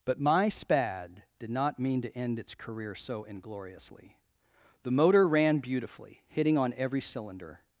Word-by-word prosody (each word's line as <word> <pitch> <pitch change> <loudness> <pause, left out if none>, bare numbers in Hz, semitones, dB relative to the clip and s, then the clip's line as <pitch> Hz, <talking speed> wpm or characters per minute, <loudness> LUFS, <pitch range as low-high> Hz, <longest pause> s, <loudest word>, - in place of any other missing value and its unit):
But 130 +1 -1
my 165 +9 +4
Spad 95 - -2 0.2
did 115 -2 -11
not 135 +4 -2
mean 130 0 -1
to 120 -1 -10
end 120 -2 -4
its - - -10
career 110 -3 -10
so 105 +4 -7
ingloriously. 100 -2 -14 0.7
The 125 - -5
motor 180 +8 +7
ran 155 -1 +4
beautifully, 130 -2 -8
hitting 155 0 +2
on 130 -3 +1
every 130 +2 -3
cylinder. 100 -6 -10
125 Hz, 155 wpm, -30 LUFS, 105-145 Hz, 0.7 s, motor